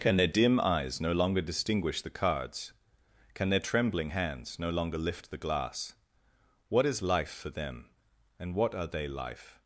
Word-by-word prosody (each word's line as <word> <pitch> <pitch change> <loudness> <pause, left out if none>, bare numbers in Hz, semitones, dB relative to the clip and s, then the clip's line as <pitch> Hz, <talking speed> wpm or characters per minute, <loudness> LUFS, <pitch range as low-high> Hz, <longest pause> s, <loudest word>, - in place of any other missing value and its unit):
Can 95 - +5
their 90 -1 +7
dim 120 +7 +6
eyes 70 -7 +1
no 80 +1 +1
longer 90 +2 +3
distinguish 90 +3 0
the - - -9
cards, - - -2 0.6
can 95 - -1
their 95 0 +5
trembling 100 -11 +1
hands 85 -10 -4
no 85 0 -2
longer 85 -1 -1
lift 85 +1 -4
the - - -8
glass, - - -3 0.7
what 130 - +5
is 135 -7 +1
life 90 -5 +1
for - - -9
them, 70 -6 -8 0.5
and 90 +1 -7
what 115 +4 +2
are 85 -3 -3
they 75 -2 -4
life 70 -2 -9
85 Hz, 175 wpm, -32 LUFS, 80-95 Hz, 0.7 s, their